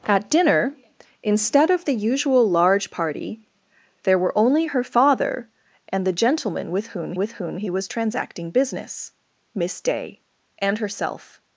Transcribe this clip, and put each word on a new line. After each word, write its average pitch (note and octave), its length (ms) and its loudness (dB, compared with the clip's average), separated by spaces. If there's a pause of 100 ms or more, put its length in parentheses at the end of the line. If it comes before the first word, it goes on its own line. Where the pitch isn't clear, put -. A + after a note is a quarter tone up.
At G#3+ 240 2
dinner, C#4 460 2 (480)
instead A3 460 2
of F4+ 160 0
the D4 80 0
usual B3 560 2
large F3+ 420 2
party, F3 500 -6 (640)
there F#3 140 4
were F3+ 200 0
only C4+ 300 2
her C#4 180 -2
father B3 680 0 (400)
and F#3+ 160 -2
the F#3 80 2
gentleman F3 580 -2
with G3+ 180 -4
whom D#3 280 -6
with G#3 180 -2
whom E3+ 240 -6
he G3+ 120 -6
was F#3+ 180 -4
transacting G#3+ 640 -6
business, - 600 -2 (420)
Miss F3+ 260 -4
Day, A2 400 -4 (380)
and G3+ 200 -2
herself. - 600 -8 (180)